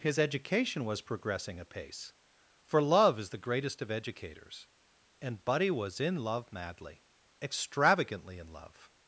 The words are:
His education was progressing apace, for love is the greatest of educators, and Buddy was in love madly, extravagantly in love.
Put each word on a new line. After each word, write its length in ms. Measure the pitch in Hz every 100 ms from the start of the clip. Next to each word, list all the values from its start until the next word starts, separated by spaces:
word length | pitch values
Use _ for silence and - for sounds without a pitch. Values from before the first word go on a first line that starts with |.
His 160 | 156 147
education 640 | 151 139 - 202 247 156
was 160 | 113 104
progressing 600 | - 107 110 95 - 90
apace, 540 | 85 101 73 - - _ _ _ _ _
for 180 | _ 156
love 380 | 147 175 214 110
is 120 | 101
the 60 | 104
greatest 440 | 120 123 139 -
of 100 | 101
educators, 800 | 110 113 - 85 76 - - - _ _ _ _ _
and 220 | 131 107
Buddy 260 | - 143 196
was 300 | 143 101 -
in 240 | 151 180
love 300 | 110 117 117
madly, 520 | 92 87 85 73 80 _ _ _ _
extravagantly 1000 | 143 - - - 147 190 127 98 95 90
in 80 | 80
love. 440 | 78 82 - - _